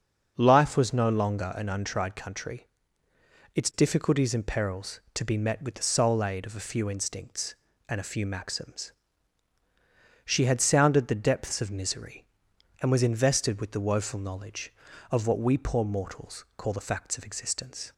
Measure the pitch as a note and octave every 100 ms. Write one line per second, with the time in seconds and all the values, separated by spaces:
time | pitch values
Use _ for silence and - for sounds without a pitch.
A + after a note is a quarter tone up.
0 | _ _ _ - A#2+ C3+ D3 - B2+ B2
1 | A2+ A2 G#2 G#2 F#2 G2 G#2+ G2 G2 A2
2 | F#2+ - - G2 - A#2+ _ _ _ _
3 | _ _ _ _ _ - - - D3 D#3
4 | - C#3+ C3 A#2 G2+ - G2+ F#2 - -
5 | _ - A2+ G#2+ G#2+ A2 B2+ - - -
6 | A#2 A2+ G2+ F#2+ F#2+ G#2+ - A#2+ G#2 G2
7 | - G2+ - - - - _ _ - A2
8 | - A#2 G2+ F#2 - - - - - _
9 | _ _ _ _ _ _ _ _ _ _
10 | _ _ - - B2+ B2 - D3 D3 C#3+
11 | A#2 A2 A#2 C3 - - G#2 G2 F#2 G#2+
12 | - - _ _ _ _ _ _ C3 C3
13 | A#2+ A2+ C3 C3+ - G#2 A2 G#2+ G2+ G#2
14 | G2+ G2+ G2 F#2 G#2 - - _ - -
15 | - B2 G#2+ G#2 A#2 C3+ - A#2+ G#2 G2+
16 | F2+ - - - - - A2 G2+ - G2
17 | - - G#2 - - - B2+ - -